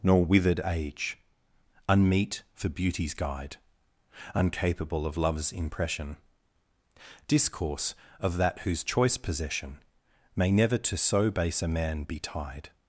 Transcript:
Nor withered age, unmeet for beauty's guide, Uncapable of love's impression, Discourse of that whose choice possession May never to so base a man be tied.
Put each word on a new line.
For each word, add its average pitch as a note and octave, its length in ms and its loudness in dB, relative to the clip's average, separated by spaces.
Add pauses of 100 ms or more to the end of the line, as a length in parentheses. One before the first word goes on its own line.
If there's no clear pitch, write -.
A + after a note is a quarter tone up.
Nor F#2 220 8
withered F2 380 4
age, E2 560 -6 (680)
unmeet G2 540 4 (100)
for - 160 -6
beauty's E2 440 -2
guide, C#2 440 -6 (800)
Uncapable E2+ 720 0
of D2+ 120 -2
love's D#2+ 340 0
impression, D#2 640 -6 (1080)
Discourse - 680 -2 (260)
of F2+ 160 0
that F2+ 240 0
whose F2 220 -2
choice B2 340 0
possession D2 640 -6 (560)
May F#2 160 2
never A2 280 4
to - 180 -4
so G#2 340 2
base E2+ 320 -2
a E2+ 60 0
man D#2+ 340 -2
be D2+ 160 -8
tied. C#2+ 520 -10 (180)